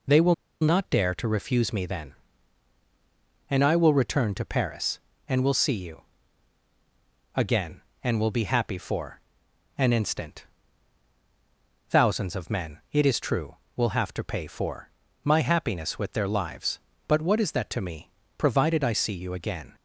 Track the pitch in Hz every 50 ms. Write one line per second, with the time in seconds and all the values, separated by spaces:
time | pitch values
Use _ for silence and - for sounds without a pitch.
0 | _ - 143 156 170 180 170 _ _ _ _ _ 156 151 165 190 190 _ - 113
1 | 92 90 90 - - 113 107 104 - - 127 120 117 - - 101 92 82 95 82
2 | 76 71 - _ _ _ _ _ _ _ _ _ _ _ _ _ _ _ _ _
3 | _ _ _ _ _ _ _ _ _ _ 139 135 139 143 165 170 170 160 147 139
4 | 123 - - 147 123 107 98 - - _ - 131 101 82 76 - - - - -
5 | _ _ _ _ _ - 131 127 127 135 135 - - - 123 98 90 85 80 82
6 | _ _ _ _ _ _ _ _ _ _ _ _ _ _ _ _ _ _ _ _
7 | _ _ _ _ _ _ _ 135 120 95 120 104 90 80 90 - _ _ _ _
8 | - 127 117 107 107 113 95 120 107 - 131 120 113 - 101 87 - - 107 87
9 | 76 - - - _ _ _ _ _ _ _ _ _ _ _ - 135 123 120 113
10 | 107 - - - - 78 - - - _ _ _ _ _ _ _ _ _ _ _
11 | _ _ _ _ _ _ _ _ _ _ _ _ _ _ _ _ _ _ - 156
12 | 127 110 98 - 101 90 - 95 82 - 107 92 82 78 73 - _ _ - 147
13 | 143 143 120 - - - 120 92 - 95 - _ _ _ _ - 120 110 98 123
14 | 107 - - - 107 - - 92 78 76 - - 101 82 69 - - _ _ _
15 | _ _ _ _ _ 147 156 160 135 127 170 170 _ 131 98 85 80 - - -
16 | 104 - - 107 101 98 107 104 90 80 - - - - - - _ _ _ _
17 | _ - 151 156 156 170 208 220 214 - - 131 107 _ - 120 98 90 82 76
18 | - _ _ _ _ _ _ - - 139 110 135 135 160 165 151 139 120 107 -
19 | - - 101 85 92 92 90 90 - 110 92 80 76 - - _